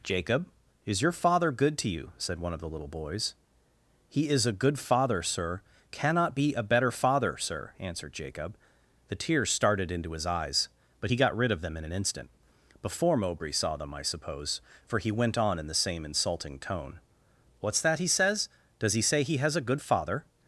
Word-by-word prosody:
"Jacob, 90 -2 0 0.4
is 105 +1 0
your 170 +4 +5
father 175 -1 +4
good 140 +3 +2
to 115 - 0
you?" 85 -5 -7
said 90 -2 -3
one 85 0 -4
of 80 - -8
the 80 - -8
little 80 -2 -9
boys. 75 0 -4 0.7
"He 150 +2 0
is 135 -5 +4
a 120 - +3
good 135 +7 +1
father, 125 -7 +2
sir 85 +2 -2 0.3
cannot 170 +3 +2
be 140 +2 +2
a 120 - -2
better 120 +4 +4
father, 130 +3 +2
sir," - - -4
answered 90 -2 -8
Jacob: - - -9 0.5
the - - -5
tears - - +1
started 95 -4 +3
into 85 -2 -5
his 80 +1 -5
eyes, 85 -2 +1 0.3
but - - -2
he 120 - +2
got - - +4
rid 125 -1 +2
of 90 -5 -1
them 80 -2 -6
in 80 - -9
an 80 - -9
instant, 95 +1 -2 0.5
before 170 0 +2
Mowbray 85 -7 -3
saw - - +1
them, 70 0 -10
I 70 - -9
suppose, 70 +1 -3 0.3
for - - -1
he 110 - -2
went 115 +1 +1
on 105 -6 +2
in 75 - -8
the 80 - -9
same 85 -5 +2
insulting 75 -2 -1
tone. - - -8 0.6
"What's 105 0 +2
that 160 0 +3
he 180 - -1
says? 200 +4 +4 0.3
Does 110 -2 +2
he 115 - +2
say 145 +6 +5
he 155 0 0
has 155 +4 +2
a 170 - 0
good 130 +5 -1
father? - - 0
105 Hz, 200 wpm, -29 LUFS, 85-140 Hz, 0.7 s, your